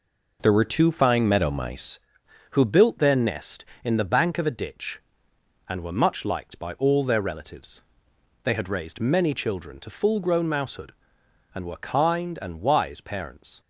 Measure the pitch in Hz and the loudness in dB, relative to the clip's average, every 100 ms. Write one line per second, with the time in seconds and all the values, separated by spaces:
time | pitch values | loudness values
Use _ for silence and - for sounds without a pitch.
0 | _ _ _ _ 110 104 113 - 165 - | _ _ _ _ 4 4 4 4 2 4
1 | 131 120 110 101 78 69 62 64 - - | 4 4 4 4 2 -2 -6 -6 -6 -6
2 | _ _ _ - _ - 117 156 226 - | _ _ _ -20 _ 2 4 6 4 4
3 | 147 135 113 76 - - - - 123 110 | 2 4 2 -2 -12 -16 -20 -8 -2 0
4 | 98 123 170 165 156 120 82 - - - | 2 2 2 0 -4 -4 -8 -8 -12 -12
5 | _ _ _ _ _ _ - 92 85 90 | _ _ _ _ _ _ -8 -8 -4 0
6 | 180 - 104 85 - - 85 - 139 143 | 0 0 -4 -4 -6 -12 -10 0 2 2
7 | 131 110 98 80 - 73 - - _ _ | 2 0 0 -8 -12 -18 -18 -20 _ _
8 | _ _ _ _ - 113 92 98 82 - | _ _ _ _ -4 -2 -2 -4 -6 -4
9 | 117 175 170 135 117 95 80 67 - - | 0 2 0 -2 -4 -4 -8 -16 -16 -2
10 | 208 220 180 170 165 147 135 - - _ | 0 0 0 0 0 -2 -4 -8 -14 _
11 | _ _ _ _ _ 95 87 87 - 139 | _ _ _ _ _ -10 -8 -10 -4 0
12 | 160 170 175 170 95 82 110 147 78 71 | 0 0 -6 -8 -10 -4 0 2 0 -8
13 | - 101 76 62 - - | -8 -8 -8 -12 -20 -20